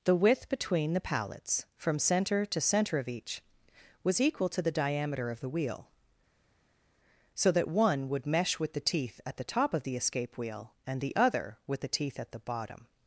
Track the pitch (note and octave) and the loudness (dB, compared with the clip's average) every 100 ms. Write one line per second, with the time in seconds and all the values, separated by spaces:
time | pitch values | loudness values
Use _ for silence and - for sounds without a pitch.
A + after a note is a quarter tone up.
0 | - F3+ G3+ C4 - - - E3+ D3+ F3 | 4 6 6 4 0 -4 0 0 2 0
1 | - C3 G2+ - - - - _ - D3+ | 0 -2 -4 -8 -4 -4 -4 _ -2 0
2 | - F3+ F#3+ G3+ G#3 E3 - G#3 G#3 D3 | 2 2 2 0 0 -2 2 2 2 0
3 | B2 A#2+ - - _ _ _ - - _ | -2 -8 -8 -12 _ _ _ -20 -20 _
4 | F3+ F#3 C#4 - F3+ - E3 D#3 C#3+ D3 | -2 2 2 2 0 0 0 0 0 0
5 | D3 C3+ A#2+ A#2 C3 D#3+ C3+ - - _ | -2 -2 -4 -4 -4 -2 -2 -4 -12 _
6 | _ _ _ _ _ _ _ _ _ _ | _ _ _ _ _ _ _ _ _ _
7 | _ _ _ - G3 E3+ - F3 A3 C#3 | _ _ _ 0 2 4 2 4 4 2
8 | C3+ C#3 C#3+ D#3+ F3+ - D#3+ D3 - E3 | -2 -4 0 0 0 -2 -4 -2 -2 -2
9 | B2 - - - B2 A3+ C#4+ D#3+ C3+ B2 | -4 -8 -12 -8 -4 0 0 0 -2 -4
10 | - C3 A#2+ - A#2 G#2+ A2 _ - C3 | -2 -2 -4 -6 -6 -6 -12 _ -6 -4
11 | C3+ - B3 B2+ F2 A2 - C#3 - - | -2 2 2 2 -6 -12 -6 -4 -2 -2
12 | C#3+ - A#2 A2+ - A#2 A2 - A#2 _ | -4 -4 -10 -10 -6 -6 -6 -12 -20 _